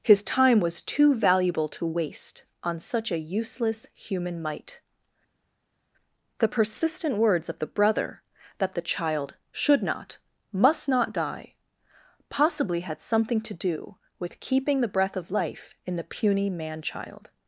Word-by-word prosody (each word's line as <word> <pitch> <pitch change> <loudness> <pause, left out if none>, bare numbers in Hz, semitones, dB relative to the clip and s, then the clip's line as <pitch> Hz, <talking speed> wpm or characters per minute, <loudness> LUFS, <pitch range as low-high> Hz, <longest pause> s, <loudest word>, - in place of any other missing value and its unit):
His 210 -3 +8
time 255 +2 +5
was 170 -2 +1
too 295 0 +4
valuable 180 - +2
to 170 - -6
waste 165 -1 -3 0.2
on 170 -1 -2
such 225 +5 -1
a 170 - 0
useless 225 +6 -2
human 180 -3 -5
mite. 165 - -7 1.6
The 225 - +3
persistent 290 - +1
words 200 -7 +2
of - - -6
the 155 - -3
brother 210 +1 0 0.4
that 190 -2 -1
the 175 - -1
child 155 -4 -2 0.2
should 290 -1 +3
not, - - -4 0.4
must 260 - +5
not 255 -2 +1
die, - - -5 0.7
possibly 285 - +1
had 165 -3 -7
something 225 0 +1
to 220 - -5
do 175 +1 -4 0.2
with 175 -1 -7
keeping 270 +1 +1
the 240 - +2
breath 190 -1 0
of 180 -1 -7
life 210 - -3
in 180 - -4
the 170 - -4
puny 200 0 0
man 160 -3 -6
child. - - -8
200 Hz, 150 wpm, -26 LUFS, 170-235 Hz, 1.6 s, His